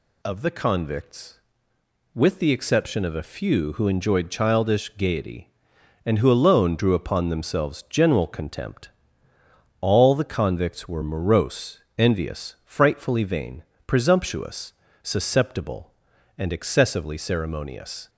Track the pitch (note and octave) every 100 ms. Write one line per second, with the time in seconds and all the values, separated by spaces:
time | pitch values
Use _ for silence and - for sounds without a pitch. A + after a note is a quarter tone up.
0 | _ _ G2 G2 D#3+ - B2 F#2 D2+ D2
1 | - - - _ _ _ _ _ _ _
2 | _ - D#3 G3 D#3 B2+ - A2+ - A2
3 | F2+ D#2 - - G3 A#2+ D2+ D2+ G#2 F#2
4 | G#2+ F#2+ E2+ - A2 A2+ A2 G#2 - -
5 | F#2+ D#2+ - A#1+ - _ _ _ _ _
6 | - G#2+ B2+ B2 E3 D#3 F2 E2 G2 F2+
7 | - F#2 E2+ D#2+ - F2 D2 C2 - -
8 | E3 A#2 D#2+ - D2+ - A1+ - - _
9 | _ _ _ _ _ _ _ _ F#2+ G#2+
10 | B2+ C#3 D#3 - G2+ F2 F2 - - E2
11 | D2+ D#2+ F2+ G#2+ C#2+ - - - _ -
12 | A#2 G#2 D2+ - - _ _ - C#3+ -
13 | - A#2+ G2 F2 B1 B1+ _ _ - B2+
14 | B2+ F#3 - - - - - _ _ _
15 | - G#2 - C3+ B2 - D2+ A#1 - _
16 | _ _ _ - F2+ E2 - - B2+ -
17 | D2+ D#2 - F2 D#2+ D#2 C#2+ B1 - -
18 | -